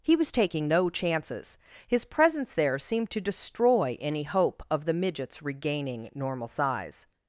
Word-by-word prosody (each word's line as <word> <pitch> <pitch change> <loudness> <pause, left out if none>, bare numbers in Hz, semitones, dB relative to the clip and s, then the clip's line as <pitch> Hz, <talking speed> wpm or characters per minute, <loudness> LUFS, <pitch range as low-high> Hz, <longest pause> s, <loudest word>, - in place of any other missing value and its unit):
He 320 - +5
was 325 -2 +2
taking 170 -10 +1
no 175 +3 +4
chances; 170 -2 -2 0.3
his 245 -1 +2
presence 310 -5 +3
there 140 -4 +1
seemed 225 +8 0
to 215 - -1
destroy 200 - +2
any 150 +2 -3
hope 180 +5 0
of 155 0 -1
the 165 - +1
midget's 165 -6 -3
regaining 140 -5 -5
normal 135 -4 -5
size. - - -2
160 Hz, 155 wpm, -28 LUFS, 140-215 Hz, 0.3 s, He